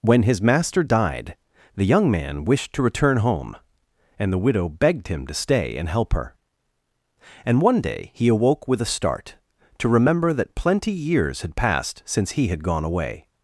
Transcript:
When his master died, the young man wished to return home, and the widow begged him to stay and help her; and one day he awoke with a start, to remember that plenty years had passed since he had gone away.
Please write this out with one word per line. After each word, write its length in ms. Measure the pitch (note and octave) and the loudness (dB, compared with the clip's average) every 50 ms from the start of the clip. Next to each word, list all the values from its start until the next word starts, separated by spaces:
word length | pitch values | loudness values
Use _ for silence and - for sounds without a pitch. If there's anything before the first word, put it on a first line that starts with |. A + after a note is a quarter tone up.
When 220 | - A2 A#2+ B2 G#2+ | 4 4 4 6 4
his 180 | A#2 B2 F2+ | 4 2 2
master 420 | G2+ A#2 B2+ D#3+ E3+ - - F#3+ | 2 2 2 2 0 0 -2 -2
died, 540 | E3 C3 A#2 A2+ G#2+ D#2+ C2 B1 A1+ - - _ _ _ _ _ _ _ _ | 0 2 2 2 2 0 -4 -6 -10 -12 -16 _ _ _ _ _ _ _ _
the 100 | G2 G2 | -2 2
young 240 | F#2+ C#3 G#3 G#3 D3+ | 4 4 4 4 2
man 360 | G#2 E2 C#2+ C#2+ C#2+ D2 D#2 | 2 0 -2 -6 -8 -6 0
wished 260 | G2 C3+ C3+ - - - | 0 0 0 -2 -8 -6
to 80 | - | -2
return 360 | C3 A#2 - - D3 C#3 C3+ | -2 -2 0 2 0 2 2
home, 400 | A#2 G#2 B2 G#2+ D2 B1 A1 G1+ - _ _ _ _ _ _ _ _ _ _ _ | 2 2 0 0 -2 -6 -10 -14 -16 _ _ _ _ _ _ _ _ _ _ _
and 140 | - G#2 F#2+ | -4 -2 0
the 60 | F#2 | 0
widow 320 | F2+ G2 C3 A#2+ G2+ F2 E2 | 2 0 2 2 2 -2 -2
begged 380 | D2+ E2 C#3 D#3 F3 C3+ - | -2 0 2 2 2 0 -6
him 200 | - F#2 D2 C2+ | -8 -6 -6 -6
to 60 | C2+ D2 | -8 -8
stay 420 | - - - C#3 A#2+ D#2 A#1+ A1+ | -8 -2 0 0 0 0 -4 -6
and 120 | C2+ E2+ E2 | -6 -6 -2
help 240 | E2 A#2 A2+ - - | -2 -2 0 0 -2
her; 220 | E2 B1+ - _ _ _ _ _ _ _ _ _ _ _ _ _ _ _ _ _ _ _ - - - - | -2 -2 -6 _ _ _ _ _ _ _ _ _ _ _ _ _ _ _ _ _ _ _ -20 -20 -8 -2
and 160 | A#2+ A#2+ B2+ | 0 2 4
one 200 | E3 A#3 B3+ G#3 | 4 4 2 2
day 300 | - - - - - - _ | -2 -4 -6 -6 -10 -14 _
he 140 | - A#2 | 0 2
awoke 400 | A#2 A2+ G#2+ A#2 B2+ D3 - - | 2 4 4 4 2 2 0 0
with 140 | - B2+ A2 | -2 -2 -2
a 40 | A#2 | -2
start, 500 | - - - - E2 B1+ - - - - _ _ _ _ _ _ _ _ | -6 -4 -2 -2 -2 -4 -4 -10 -20 -20 _ _ _ _ _ _ _ _
to 120 | - - A#2 | -4 0 2
remember 440 | A#2 A#2 A#2+ C#3+ E3+ F3 E3 E3+ D#3+ | 4 4 4 4 2 2 0 0 0
that 220 | B2 - - _ | -2 -4 -4 _
plenty 360 | - - E3+ F#3+ G3+ - A3 | -2 0 0 0 0 -2 -4
years 500 | G3+ F3 D3 D3+ E3+ C3+ D#2+ C#2 B1+ - | -6 -4 -4 0 0 0 0 0 -4 -6
had 140 | - E2 - | -10 -8 -4
passed 460 | - A#2+ A2+ F2 C2+ - - - - _ | -2 -2 0 0 -2 -4 -6 -12 -14 _
since 260 | - - A#2 G2 - | -4 -2 -2 -2 -2
he 160 | - D3 C3+ | -2 -2 -2
had 160 | F#2 F2+ D#2 D2+ | -2 -2 -4 -2
gone 220 | F2+ E2+ D#2 D#2 | -4 -2 -2 -2
away. 400 | D#2+ F2 F2 D#2 A#1+ A1 - _ _ _ _ | -4 -4 -4 -4 -6 -8 -12 _ _ _ _